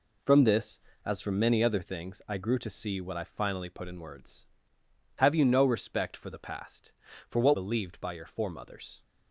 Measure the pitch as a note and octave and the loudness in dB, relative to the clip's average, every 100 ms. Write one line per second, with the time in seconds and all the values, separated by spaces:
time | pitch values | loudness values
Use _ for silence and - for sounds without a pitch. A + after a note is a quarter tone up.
0 | _ _ - C#3+ A#2+ G#2 - - - _ | _ _ 4 6 8 4 0 -14 -20 _
1 | G2+ G#2 G#2 G2 A2+ A2+ A#2 G#2 F2 F2 | -6 -4 -2 0 2 2 2 0 -4 -8
2 | F2 - - G2+ G#2 B2+ A2+ - G#2+ F#2+ | -8 -12 -8 -6 -2 -2 -2 -6 -6 -6
3 | F2+ F2 E2+ - G2+ F#2+ F2+ - F2+ F2+ | -6 -8 -8 -4 -2 -2 -6 -8 -10 -10
4 | D#2+ C#2+ - - _ _ _ _ _ _ | -12 -14 -18 -20 _ _ _ _ _ _
5 | _ - C#3+ D#3 C3+ B2+ C3+ A#2 - G#2+ | _ 4 4 6 4 6 4 2 -2 -4
6 | F#2 - G2 D#2+ - D#2 - - - _ | -4 -6 -12 -12 -10 -10 -12 -20 -20 _
7 | - - - A#2+ B2+ C#3+ F#2 A#2 F#2 - | -20 -20 -4 2 4 2 0 -2 -4 -8
8 | F2+ E2+ D#2+ - G#2 D2+ B1 - - - | -8 -8 -10 -4 -4 -4 -12 -14 -16 -18
9 | _ _ _ | _ _ _